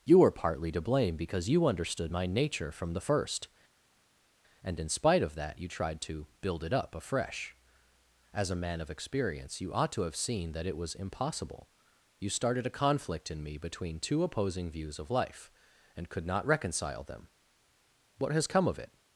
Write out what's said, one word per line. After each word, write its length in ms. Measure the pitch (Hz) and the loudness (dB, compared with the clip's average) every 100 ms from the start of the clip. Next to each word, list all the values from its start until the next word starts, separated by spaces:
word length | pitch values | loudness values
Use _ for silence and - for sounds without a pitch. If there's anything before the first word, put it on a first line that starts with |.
"You 160 | - 180 | 10 12
were 120 | 127 | 10
partly 400 | - 85 71 82 | 8 0 0 0
to 100 | 85 | 0
blame 340 | 82 135 104 | 2 4 4
because 340 | 80 85 95 90 | 0 -2 -2 2
you 180 | 170 160 | 4 4
understood 440 | 90 82 - 82 | 2 -2 -2 -2
my 160 | 90 | 0
nature 460 | 90 101 147 - 76 | 0 2 0 -2 -6
from 220 | - 87 | -4 -4
the 80 | 85 | -2
first, 480 | - 147 - - - _ _ _ _ _ _ _ _ _ _ _ | 2 2 2 -6 -8 _ _ _ _ _ _ _ _ _ _ _
and 160 | 98 85 | -6 -4
in 120 | 80 | -4
spite 320 | - 151 180 | 2 4 6
of 120 | 87 | 2
that 220 | 76 76 - | -2 -6 -6
you 120 | 87 | -10
tried 340 | - 80 80 | -2 -2 -2
to 240 | - 78 76 _ | -6 -8 -10 _
build 200 | 98 85 | -4 -2
it 100 | 82 | 0
up 220 | 127 82 | -2 -2
afresh; 640 | 82 - 131 - - - - _ _ _ _ _ _ _ | -10 -2 -2 -2 -6 -10 -14 _ _ _ _ _ _ _
as 200 | 98 95 | -4 -2
a 120 | 90 | 0
man 160 | 87 85 | -2 -4
of 120 | 80 | -6
experience 680 | - - 135 113 71 65 - | -8 -6 -2 -2 -4 -10 -8
you 140 | 92 | -4
ought 180 | 107 156 | 0 0
to 100 | - | 0
have 120 | 85 | -4
seen 380 | - - 110 85 | -4 -4 -2 -4
that 140 | 78 87 | -4 -4
it 100 | 80 | -4
was 180 | 85 | -6
impossible, 760 | - 95 - 139 - - - - _ _ _ _ _ | -6 -8 -4 -4 -4 -10 -10 -18 _ _ _ _ _
you 100 | 98 | -6
started 380 | - 117 123 123 | 0 0 0 -2
a 100 | - | 2
conflict 540 | 143 147 - 82 - | 2 2 0 -6 -6
in 120 | 80 | -8
me 140 | 76 76 | -6 -6
between 420 | 82 - 87 80 | -8 -6 -6 -6
two 240 | - 147 | -2 0
opposing 480 | 175 - 98 90 87 | 0 0 0 0 -6
views 280 | 78 78 76 | -6 -8 -8
of 100 | 78 | -2
life 420 | 123 95 - - _ _ _ _ - | 0 0 -6 -20 _ _ _ _ -12
and 140 | 87 | -8
could 160 | - 85 | -6 -2
not 180 | 95 | -2
reconcile 580 | 123 151 92 - 78 60 | 2 0 0 -4 -4 -6
them; 260 | 69 57 - _ _ _ _ _ _ _ _ - | -10 -14 -16 _ _ _ _ _ _ _ _ -6
what 140 | 131 | 0
has 140 | 156 - | 0 2
come 220 | 190 160 | 4 4
of 100 | 80 | 0
it 140 | - _ _ | -10 _ _